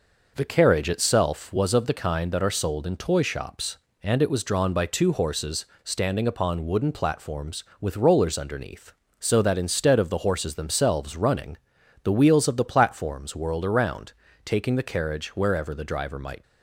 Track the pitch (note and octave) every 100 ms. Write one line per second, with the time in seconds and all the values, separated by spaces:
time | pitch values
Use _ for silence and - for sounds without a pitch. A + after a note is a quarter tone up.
0 | _ _ _ - C#3 - D#3 D#2+ E2+ -
1 | - A2+ D#2 D2 - F#2 G2 A#2+ A2 C#3+
2 | F2+ E2 F2 F2+ F#2+ - E2 D2+ F2 F#2
3 | - F3+ D3+ - - - - - _ _
4 | G2 B2+ D3 B2+ - G2 F#2+ F2 E2+ -
5 | F3+ - E2 - D2+ D#2+ - _ - -
6 | F#2+ G2 A#2 A2+ F2+ E2+ D#2+ G2+ D3 -
7 | E2+ - - D2 D2+ - - _ G2+ G#2
8 | C3+ E3+ E2+ - C#2+ C#2+ - - - _
9 | _ _ - A2+ G2+ F#2 F2 - D3 B2
10 | F2 F2 G2+ F2+ D#2+ - D#2+ - C3+ D#2+
11 | C#2 D#2 A#2 G2 - E2+ _ _ _ _
12 | G2+ G#2 D3 D#3 C#3+ B2 - C3+ A#2+ -
13 | D#2 C#2 C#2+ - E2 E2 F#2 A2+ G#2+ G#1+
14 | - _ _ _ - G#2+ B2+ B2+ - F2+
15 | D#2+ D#2 - - G2+ F2 D#2 C#2+ D2 C#2+
16 | C#2+ C#2 C2+ B1+ _ _